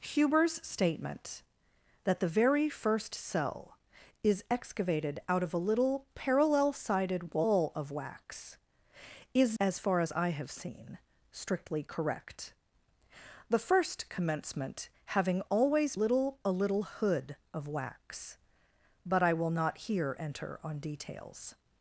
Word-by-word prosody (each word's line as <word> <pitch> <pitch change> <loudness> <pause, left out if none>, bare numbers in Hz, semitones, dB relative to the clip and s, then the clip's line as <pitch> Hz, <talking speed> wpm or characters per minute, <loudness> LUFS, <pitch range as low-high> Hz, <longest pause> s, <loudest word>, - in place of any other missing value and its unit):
Huber's 315 +3 +4
statement, 155 - -3 0.6
that 185 -1 +2
the 185 - +3
very 265 - +4
first 220 -6 -1
cell - - -4 0.5
is 210 -1 +3
excavated 180 -11 -1
out 180 0 +3
of 175 - -4
a 170 -1 0
little 255 +7 +2
parallel 285 +1 +4
sided 185 - -2
wall 165 -1 +3
of 150 -2 -5
wax, 150 +1 -10 0.8
is 255 -4 +4
as 190 -2 +2
far 185 -4 +2
as 165 -2 0
I 170 +3 +1
have 150 -5 -6
seen, - - -11 0.3
strictly 150 -1 -4
correct; 155 0 -5 0.9
the 230 - +3
first 365 - +2
commencement 155 -5 -4 0.2
having 190 -1 +1
always 280 +9 +3
little 260 +6 +2
a 195 - +3
little 200 +2 +1
hood 155 - -2 0.2
of 155 -2 -6
wax; 145 -2 -8 0.7
but 185 0 +2
I 170 -1 +6
will 165 0 0
not 160 -1 0
here 165 - -2
enter 155 -4 -7
on 155 -2 -6
details. 150 -1 -10
185 Hz, 125 wpm, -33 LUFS, 160-245 Hz, 0.9 s, I